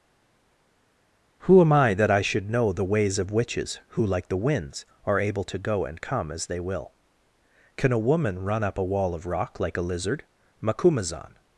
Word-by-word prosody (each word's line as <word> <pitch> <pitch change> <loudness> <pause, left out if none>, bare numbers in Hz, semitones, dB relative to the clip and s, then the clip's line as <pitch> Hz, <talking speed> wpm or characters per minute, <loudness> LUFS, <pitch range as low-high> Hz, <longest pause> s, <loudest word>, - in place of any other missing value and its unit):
"Who 185 +1 +10
am 160 -4 +7
I 140 -5 +6
that 105 -1 +3
I 100 0 +5
should 105 +1 -1
know 120 -3 +2
the 95 +2 -2
ways 100 0 +1
of 95 0 -3
witches 115 +2 -2
who, 115 - -1
like 90 -3 -2
the 95 - -1
winds, 125 - -2 0.2
are 100 0 +2
able 100 -1 -2
to 95 - -7
go - - -2
and - - -13
come - - -4
as - - -5
they 90 - -6
will? 90 +1 -7 0.8
Can 135 - +2
a 120 - +2
woman 110 - 0
run 105 +2 -2
up 100 0 -3
a 95 - -1
wall 95 -1 -1
of 80 - -12
rock 90 -1 -4
like - - -4
a 90 -1 -3
lizard, 90 0 -4 0.4
Macumazahn?" 110 - 0
100 Hz, 190 wpm, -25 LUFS, 95-115 Hz, 0.8 s, Who